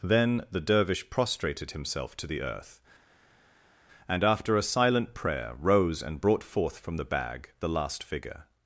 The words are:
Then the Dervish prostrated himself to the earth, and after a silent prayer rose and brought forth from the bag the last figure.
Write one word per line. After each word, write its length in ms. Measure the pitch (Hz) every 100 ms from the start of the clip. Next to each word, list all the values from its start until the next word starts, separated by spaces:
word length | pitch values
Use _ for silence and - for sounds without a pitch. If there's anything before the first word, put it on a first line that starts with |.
Then 420 | 90 113 117 120 -
the 120 | 92
Dervish 500 | 80 107 95 90 -
prostrated 600 | - 120 - 78 71 -
himself 460 | 78 71 - 64 -
to 100 | 76
the 140 | 78
earth, 380 | 65 50 - - _ _ _ _ _ _ _ _ _ _ _ - -
and 160 | 90
after 340 | 104 107 - 107
a 60 |
silent 520 | - 123 123 123 113
prayer 400 | - - 71 58 60
rose 460 | 85 101 87 80
and 180 | 62 76
brought 220 | 98 107
forth 360 | - - 80 -
from 180 | - 82
the 100 | 67
bag 440 | 71 62 62 - _
the 100 | 85
last 340 | 80 71 -
figure. 420 | - 73 - - - _